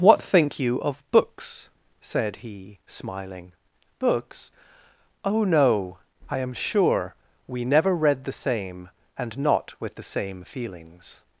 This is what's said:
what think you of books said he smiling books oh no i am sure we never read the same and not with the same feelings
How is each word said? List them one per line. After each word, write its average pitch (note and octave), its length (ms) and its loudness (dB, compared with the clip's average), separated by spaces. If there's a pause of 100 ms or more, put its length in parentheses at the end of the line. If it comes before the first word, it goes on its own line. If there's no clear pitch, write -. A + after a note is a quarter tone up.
what F#3 180 8
think D#3 380 2
you B2+ 240 -2
of C#3+ 300 -4
books - 580 0 (320)
said A2 360 -4
he G2+ 500 -14
smiling F#2+ 640 -10 (480)
books - 500 -2 (760)
oh G#3+ 200 0
no B2 560 4 (280)
i C3+ 120 -4
am B2+ 160 -4
sure A#2+ 580 0 (320)
we B2 200 -6
never D#3 300 4
read D3 280 2
the C3+ 80 -4
same F#2+ 580 -4 (260)
and A#2 220 -6
not C#3 400 0
with - 200 -8
the A2 80 -12
same G2 400 -6
feelings F2+ 800 -12 (180)